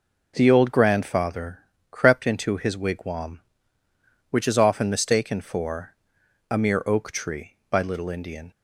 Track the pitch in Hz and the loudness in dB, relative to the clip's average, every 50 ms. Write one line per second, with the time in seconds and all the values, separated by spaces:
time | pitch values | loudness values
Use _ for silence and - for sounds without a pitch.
0 | _ _ _ _ _ _ _ - 127 127 127 127 127 123 - 127 113 107 101 101 | _ _ _ _ _ _ _ 4 6 6 8 6 6 4 4 4 4 4 4 0
1 | 98 - - 92 87 85 85 87 85 85 90 - _ _ _ _ _ _ - - | -2 -2 -2 -2 -2 -2 -6 -8 -10 -10 -12 -16 _ _ _ _ _ _ -4 4
2 | - 127 127 _ - 127 107 - - 113 101 90 - 113 98 98 98 95 92 - | 4 4 4 _ 0 -4 -4 -2 -2 -4 -4 -2 -2 -4 -4 -2 -4 -4 -4 -4
3 | - 95 87 82 80 80 82 82 _ _ _ _ _ _ _ _ _ _ _ _ | -8 -8 -8 -8 -8 -10 -12 -16 _ _ _ _ _ _ _ _ _ _ _ _
4 | _ _ _ _ _ _ - 123 - 131 110 117 110 110 104 - 113 101 101 - | _ _ _ _ _ _ -4 -2 0 0 2 4 4 4 4 2 -2 -2 0 -2
5 | - - 117 110 117 - 110 95 - - - 90 82 80 82 82 85 - _ _ | 0 0 0 0 0 -4 -8 -8 -8 -6 -6 -6 -4 -4 -6 -8 -10 -16 _ _
6 | _ _ _ _ _ _ _ _ _ _ 117 110 110 104 101 95 - 104 107 107 | _ _ _ _ _ _ _ _ _ _ -2 0 0 0 0 0 0 0 -2 -2
7 | - - - - - 87 80 73 71 - _ _ _ _ - 95 92 92 92 85 | -2 -6 -12 -10 -8 -8 -10 -10 -12 -16 _ _ _ _ -2 -2 -2 -2 -6 -6
8 | 87 90 87 87 85 82 80 80 82 87 _ _ | -6 -6 -8 -8 -10 -10 -12 -12 -14 -18 _ _